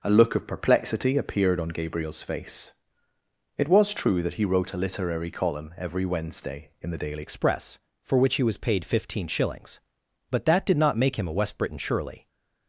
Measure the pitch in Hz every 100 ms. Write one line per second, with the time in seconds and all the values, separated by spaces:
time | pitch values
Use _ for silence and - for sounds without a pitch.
0 | 104 104 110 101 - 90 - 123 - 110
1 | 131 135 - 104 95 87 82 82 82 85
2 | 78 - - 78 - - - - _ _
3 | _ _ _ _ _ - 139 190 202 -
4 | 113 90 85 90 101 92 92 90 92 -
5 | 90 82 85 - 90 73 78 82 87 87
6 | 95 85 80 - - 71 - _ 87 85
7 | 76 76 76 - 143 76 - - _ _
8 | - 127 131 - 120 101 - 98 - 110
9 | - 107 82 - 107 64 - - _ _
10 | _ _ _ 120 - 175 196 151 151 113
11 | 135 - 87 85 104 - 104 76 - 113
12 | 71 - _ _ _ _